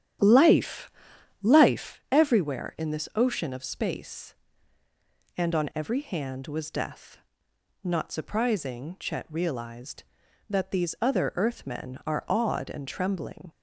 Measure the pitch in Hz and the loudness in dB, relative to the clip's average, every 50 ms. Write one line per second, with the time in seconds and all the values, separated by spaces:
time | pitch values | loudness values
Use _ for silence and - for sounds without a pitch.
0 | _ _ _ _ 202 202 226 262 320 339 202 127 - - - - - - _ - | _ _ _ _ 6 8 8 10 10 8 8 6 4 -2 -12 -14 -16 -18 _ -20
1 | - - - - _ _ _ _ - 214 262 320 277 151 120 - - - - - | -20 -20 -20 -20 _ _ _ _ 2 6 8 8 8 6 4 0 -6 -14 -18 -20
2 | _ _ 254 302 320 - 254 202 156 143 135 120 - - - - 160 156 151 151 | _ _ 4 4 4 6 4 2 2 0 -4 -6 -6 -8 -6 -6 -4 -4 -4 -4
3 | - - _ 214 247 254 - - - 139 147 165 - - - _ 226 190 139 - | -6 -6 _ 0 0 0 0 -4 -6 -6 -6 -8 -8 -10 -6 _ -4 -4 -4 -6
4 | - - - - - - _ _ _ _ _ _ _ _ _ _ _ _ _ _ | -10 -14 -16 -16 -16 -18 _ _ _ _ _ _ _ _ _ _ _ _ _ _
5 | _ _ _ _ _ _ _ - 175 170 165 156 151 - _ 151 156 - 233 277 | _ _ _ _ _ _ _ -2 -2 0 0 0 -2 -2 _ -6 -4 -2 -4 -4
6 | 294 - - 156 139 131 131 131 135 160 143 160 151 - - 147 90 - 135 - | -4 -4 -6 -4 -4 -4 -6 -8 -8 -6 -6 -6 -6 -4 -6 -6 -6 -6 -8 -16
7 | - - - _ _ _ _ _ _ _ _ _ _ _ _ _ - 180 175 165 | -20 -20 -20 _ _ _ _ _ _ _ _ _ _ _ _ _ -4 -2 -2 -2
8 | - - - - 147 - - 214 240 247 220 175 - 139 123 120 131 156 185 _ | -4 -4 -8 -10 -8 -4 -4 -2 0 0 0 -2 -2 -6 -8 -6 -10 -10 -12 _
9 | - - 160 135 - _ 151 160 180 170 135 120 117 117 117 120 127 - - - | -8 -6 -6 -6 -8 _ -6 -4 -2 -2 -4 -4 -8 -10 -12 -14 -14 -14 -16 -16
10 | - _ _ _ _ _ _ _ _ _ 196 196 185 _ - 180 175 165 - _ | -20 _ _ _ _ _ _ _ _ _ -2 -2 -2 _ -2 -2 -2 -2 -2 _
11 | 226 262 262 202 143 - - - 196 240 233 - - 139 127 - - 127 131 - | -2 0 2 0 0 0 0 0 0 0 -2 -4 -8 -8 -8 -6 -8 -8 -10 -8
12 | - - 156 131 - - 185 226 240 175 - - - - - 143 139 - - - | -4 -4 -4 -4 -2 -2 0 0 0 0 -2 -2 -4 -6 -8 -8 -8 -10 -4 -4
13 | 185 196 196 170 135 - - - - 165 _ _ | -2 -2 -2 -2 -4 -8 -10 -12 -16 -18 _ _